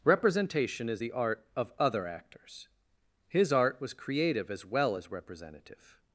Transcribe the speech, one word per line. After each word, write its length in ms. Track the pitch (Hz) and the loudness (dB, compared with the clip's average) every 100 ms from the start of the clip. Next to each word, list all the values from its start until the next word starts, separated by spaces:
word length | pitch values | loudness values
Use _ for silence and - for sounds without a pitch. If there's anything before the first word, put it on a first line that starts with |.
Representation 840 | 151 190 220 185 196 156 117 - 117 | 6 6 4 2 0 0 -2 -2 -4
is 140 | 107 | -2
the 120 | 117 | -4
art 360 | 123 113 110 _ | -2 -2 -2 _
of 180 | - 120 - | -6 -6 0
other 260 | 139 110 | 0 0
actors; 640 | 87 82 _ - - - - _ _ _ _ _ _ | -4 -10 _ -20 -20 -20 -20 _ _ _ _ _ _
his 240 | 175 185 | 2 4
art 300 | 135 127 - | 4 4 0
was 140 | 131 | -10
creative 560 | - - 139 165 120 92 | -10 -6 0 0 0 -4
as 120 | 101 | -8
well 320 | 95 127 139 | -4 0 0
as 160 | 95 - | -2 -6
representative." 880 | 92 - 85 80 76 - - - _ _ | -12 -10 -14 -14 -16 -20 -20 -20 _ _